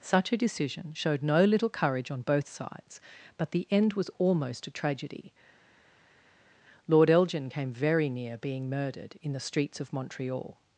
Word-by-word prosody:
Such 185 +4 +2
a 235 - +3
decision 165 - -3
showed 155 -3 -1
no 150 +5 +5
little 215 +2 +4
courage 135 - -1
on 135 -4 -6
both 145 +1 +1
sides, - - -13 0.4
but 160 - -3
the 175 +1 -2
end 210 +1 +4
was 190 -3 -2
almost 160 -10 +1
a - - -11
tragedy. 140 -2 -5 1.6
Lord 160 0 +7
Elgin 165 -5 +4
came 130 0 -5
very 150 +4 +2
near 120 -2 -7
being 130 +2 -6
murdered 135 -1 -6
in 145 - -5
the 135 - -6
streets 145 +2 -3
of 140 -3 -8
Montreal. 130 -1 -7
150 Hz, 160 wpm, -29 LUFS, 130-175 Hz, 1.6 s, Lord